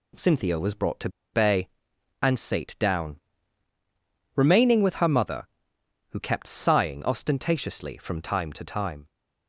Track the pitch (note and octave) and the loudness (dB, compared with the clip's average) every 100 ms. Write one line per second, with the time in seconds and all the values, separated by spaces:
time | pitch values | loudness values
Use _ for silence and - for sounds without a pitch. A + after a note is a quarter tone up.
0 | _ - F3+ D#3 F2+ D#2+ F#2+ G#2 F2 - | _ -2 0 2 0 0 -2 -2 -4 -2
1 | F#2+ - _ A2+ G#2+ G2 F2 _ _ _ | -8 -8 _ 2 2 2 -2 _ _ _
2 | _ _ C3 C3 - F#2+ - - G#2 F2+ | _ _ 0 0 0 -2 -4 -2 0 0
3 | D#2+ D2 _ _ _ _ _ _ _ _ | -4 -10 _ _ _ _ _ _ _ _
4 | _ _ _ - C#3 G#3 B3 A3+ G3 - | _ _ _ 2 4 6 4 4 2 2
5 | E3+ C3+ G#2 C2 - _ _ _ _ _ | 2 2 0 -6 -10 _ _ _ _ _
6 | _ G2+ - - - - - D3+ E2+ C#2+ | _ -10 -4 -4 0 2 4 2 0 -4
7 | - B2+ - C#3 - E3 - - D2+ - | -4 -2 -2 -2 0 -2 -2 -6 -8 -10
8 | - E2 - G2 D#2+ D#2 F2 G#2 G2 D2 | -6 -6 -2 -4 -4 -8 -8 -4 -4 -6
9 | D2 _ _ _ | -16 _ _ _